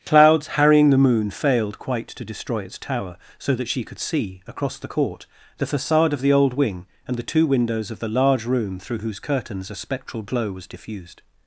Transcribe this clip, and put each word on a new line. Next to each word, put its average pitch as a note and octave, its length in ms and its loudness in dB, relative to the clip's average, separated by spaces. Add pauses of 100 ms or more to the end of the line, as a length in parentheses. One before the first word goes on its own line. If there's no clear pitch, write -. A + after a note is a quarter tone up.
Clouds D3+ 420 6
harrying D3+ 420 6
the C3+ 80 6
moon A#2+ 340 4
failed A#2 480 0
quite B2 280 -4
to - 180 -12
destroy G#2+ 380 -6
its G2+ 140 -12
tower, G#2 400 -8 (200)
so - 180 0
that A2+ 120 -4
she B2+ 160 -4
could - 160 -12
see, G2+ 480 -4
across - 320 -6
the - 80 -10
court, B2 420 -4 (300)
the C#3 80 -2
facade D#3 480 2
of B2+ 80 -4
the C#3 100 2
old C#3 220 4
wing G#2 320 -2 (220)
and B2 100 -4
the A#2 60 -6
two D#3+ 220 2
windows A#2 440 0
of A2+ 100 -8
the A2+ 80 -4
large B2+ 380 2
room A2+ 340 -2
through A2+ 200 -6
whose G#2+ 200 -4
curtains G2+ 520 -4
a G2+ 40 -8
spectral - 480 -8
glow A2 280 -2
was F#2 160 -10
diffused. - 540 -12 (240)